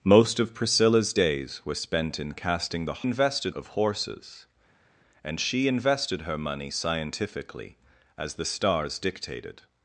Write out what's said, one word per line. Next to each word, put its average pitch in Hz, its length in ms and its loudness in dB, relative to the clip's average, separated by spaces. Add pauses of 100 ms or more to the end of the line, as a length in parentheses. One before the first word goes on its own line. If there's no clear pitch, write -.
Most 107 360 8
of 113 160 0
Priscilla's 113 580 2
days 73 540 0
were 73 100 -4
spent 80 460 -4
in 73 120 -6
casting 85 520 -4
the 76 180 -6
invested 127 540 -2
of - 160 -10
horses, - 800 -4 (760)
and 80 160 -6
she 131 280 0
invested 127 540 0
her 78 160 -4
money 71 320 -6
scientifically, 78 1040 -6 (400)
as 78 200 -8
the 82 100 -4
stars 80 540 0
dictated. - 640 -8 (220)